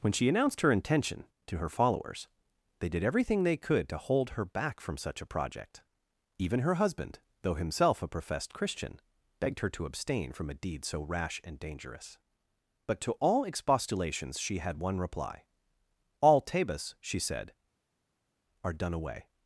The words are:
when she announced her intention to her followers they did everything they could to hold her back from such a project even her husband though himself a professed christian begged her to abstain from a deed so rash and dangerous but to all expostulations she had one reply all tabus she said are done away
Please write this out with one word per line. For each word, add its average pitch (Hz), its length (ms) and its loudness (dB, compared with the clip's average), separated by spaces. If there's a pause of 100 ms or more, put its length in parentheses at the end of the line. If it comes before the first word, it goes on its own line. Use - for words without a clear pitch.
when 107 100 4
she 120 160 4
announced 240 340 4
her 151 100 6
intention 123 540 2 (200)
to - 140 -4
her 80 100 -2
followers - 580 0 (520)
they 85 100 0
did 85 140 0
everything 202 400 2
they 170 140 4
could 110 320 2
to - 100 -4
hold 131 320 2
her 104 140 -2
back 127 340 -4
from 76 180 -6
such - 240 -8
a 80 60 -10
project - 560 -6 (560)
even 95 220 2
her 175 140 2
husband 170 440 -2 (240)
though 92 100 0
himself 85 480 2
a 90 60 -4
professed - 440 -6
christian - 480 -6 (400)
begged 135 200 -2
her 104 100 -2
to - 160 -4
abstain 76 480 -4
from 78 160 -6
a 69 60 -6
deed 78 300 -6
so 76 180 -4
rash 85 400 -4
and 78 160 -12
dangerous - 580 -12 (680)
but 110 140 0
to 123 120 -2
all 226 320 4
expostulations 92 960 0
she - 180 -4
had 82 240 -4
one 92 180 0
reply - 460 -4 (800)
all 151 180 10
tabus 123 640 -2
she - 180 -4
said - 320 -4 (1120)
are 90 100 0
done 85 200 -2
away 78 340 -6 (200)